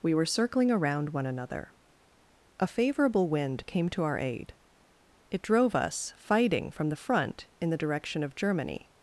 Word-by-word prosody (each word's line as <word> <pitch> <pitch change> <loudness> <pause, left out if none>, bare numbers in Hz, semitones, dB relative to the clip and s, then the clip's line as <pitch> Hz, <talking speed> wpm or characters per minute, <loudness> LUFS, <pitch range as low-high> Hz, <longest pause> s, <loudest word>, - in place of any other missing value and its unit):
We 165 0 +2
were 160 +1 +3
circling 240 +8 +3
around 150 -8 +1
one 140 -3 -3
another. 125 -1 -7 0.9
A 190 - +2
favorable 240 -3 +3
wind 140 -6 -2
came 175 -2 0
to 175 - -2
our 150 -2 0
aid. 125 -3 -5 0.8
It 190 - -4
drove 230 +4 +4
us, - - -1
fighting, 225 +3 +2
from 155 -1 -2
the 150 - -2
front 240 - -1
in 170 - 0
the 165 - 0
direction 150 0 -2
of 140 -2 -6
Germany. 200 -2 -2
165 Hz, 165 wpm, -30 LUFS, 145-225 Hz, 0.9 s, drove